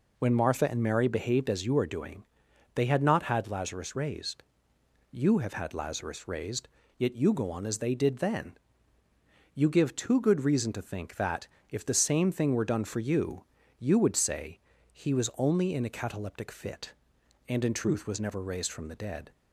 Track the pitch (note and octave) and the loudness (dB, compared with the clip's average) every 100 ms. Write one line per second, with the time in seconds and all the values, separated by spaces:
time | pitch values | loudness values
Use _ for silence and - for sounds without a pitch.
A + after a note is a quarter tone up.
0 | _ _ B2 A#2+ A#2 C3 D3 A#2+ A2+ A2+ | _ _ 2 4 4 4 2 2 2 4
1 | B2 A#2 - B2 C3+ F#2+ G2 C#3+ F2 E2+ | 2 0 2 0 2 -2 2 0 0 -4
2 | D#2 F#2 - _ _ _ _ - B2 C#3 | -8 -14 -20 _ _ _ _ -2 2 4
3 | D3 E3 - A#2 G#2 G2 F2+ F#2 E2+ - | 4 4 2 -2 0 -4 -4 -6 -8 -6
4 | D3 E2+ - - _ _ _ _ _ _ | -6 -6 -10 -12 _ _ _ _ _ _
5 | _ B2 D#3 A3 G#2+ - E2+ D#2+ D2+ D#2 | _ 0 2 4 0 -6 -6 -6 -6 -6
6 | D#2 - - E2 E2+ B2 - _ _ _ | -8 -10 -8 -6 -4 -8 -10 _ _ _
7 | B2 A#2+ F3 G3 F#2+ E2+ G#2 A2 A#2+ B2+ | -2 2 2 2 -2 -4 -6 -4 -2 2
8 | C#3 B2+ F#3+ A#3 - - _ _ _ _ | 0 2 -2 -2 -8 -16 _ _ _ _
9 | _ _ _ _ _ - D3+ E3 D3+ - | _ _ _ _ _ 0 4 4 2 -2
10 | - B3+ A3 F3+ C3+ C#3+ A2+ G#2 - F#2 | 2 4 6 4 4 2 0 -4 -8 -8
11 | E2+ - F#2+ E2+ - _ _ A#2 - B2 | -8 -4 -2 -2 -8 _ _ -8 -2 0
12 | - D3+ F#3 - D3+ A#2+ A2 A2+ G#2+ A#2+ | 2 4 2 2 2 2 2 0 0 -4
13 | A#2 D#3+ F2 C2+ _ _ _ _ A#2+ G#3+ | 0 0 0 -6 _ _ _ _ 2 4
14 | D#3+ G2+ - D2 D2+ - _ _ _ - | 4 2 -2 -4 -8 -16 _ _ _ -6
15 | D3 C3 A2+ - C3+ F3+ F#3 D3+ A#2 - | 0 0 0 0 2 2 0 -2 -4 -4
16 | A#2+ G#2+ G2+ - G#2+ - - - - - | -6 -6 -8 -8 -12 -10 -10 -10 -16 -18
17 | _ _ _ _ - B2 A#2+ A2 - - | _ _ _ _ -4 0 0 0 0 0
18 | - G2+ G#2+ G2+ F#2+ F#2 F2 - D#2 D#2+ | -4 -4 -4 -4 -6 -4 -6 -8 -12 -8
19 | G#2+ D#2 D2 _ _ | -8 -8 -12 _ _